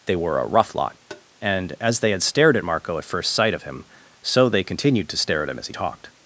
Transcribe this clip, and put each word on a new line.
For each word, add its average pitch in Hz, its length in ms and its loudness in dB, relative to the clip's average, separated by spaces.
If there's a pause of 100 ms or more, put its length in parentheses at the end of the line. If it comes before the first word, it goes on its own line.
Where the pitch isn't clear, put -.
They 98 100 2
were 85 240 0
a 62 60 0
rough 107 280 2
lot, - 220 -4 (460)
and 95 380 -4
as 117 220 0
they 110 100 2
had 95 120 -2
stared 147 340 4
at 90 80 0
Marco 82 360 -2
at 73 60 -6
first - 300 -4
sight 110 200 2
of 76 100 -8
him, 67 200 -12 (380)
so 127 260 4
they 101 160 2
continued 107 460 0
to 87 80 -6
stare 76 260 -2
at 71 60 -6
him 64 80 -8
as - 100 -12
he - 60 -14
talked. - 420 -8 (140)